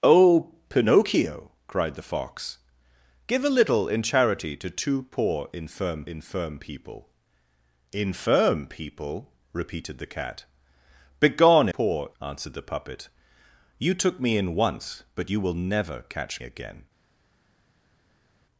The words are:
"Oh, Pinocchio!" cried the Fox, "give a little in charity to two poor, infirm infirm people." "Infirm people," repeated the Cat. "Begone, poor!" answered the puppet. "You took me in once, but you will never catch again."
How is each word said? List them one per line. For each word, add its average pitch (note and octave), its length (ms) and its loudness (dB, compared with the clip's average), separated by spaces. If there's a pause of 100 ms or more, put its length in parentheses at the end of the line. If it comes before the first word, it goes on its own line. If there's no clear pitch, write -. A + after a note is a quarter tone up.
"Oh, E3+ 520 6 (140)
Pinocchio!" B2 800 2 (160)
cried E2 260 -2
the - 80 -14
Fox, - 560 -8 (720)
"give B3+ 160 -2
a C#4+ 80 0
little C3 360 4
in A2+ 140 0
charity G#2+ 560 0
to F#2 140 -8
two C3+ 400 -4
poor, E2+ 420 -2
infirm E2 540 -6
infirm D#2+ 520 -8
people." A#1 500 -16 (840)
"Infirm G#2 760 0
people," D#2 640 -10 (200)
repeated D#2+ 460 -8
the D2+ 80 -10
Cat. - 380 -12 (760)
"Begone, D3+ 540 6
poor!" E2+ 360 -2 (120)
answered C#2+ 320 -10
the - 80 -10
puppet. - 480 -10 (680)
"You F3 160 0
took - 260 -2
me A#2 160 2
in F#2 160 0
once, F#2 520 -2 (100)
but - 160 -6
you G#2 100 0
will F#2 140 0
never F2 480 -4
catch - 400 -10
again." A#1+ 440 -16 (1700)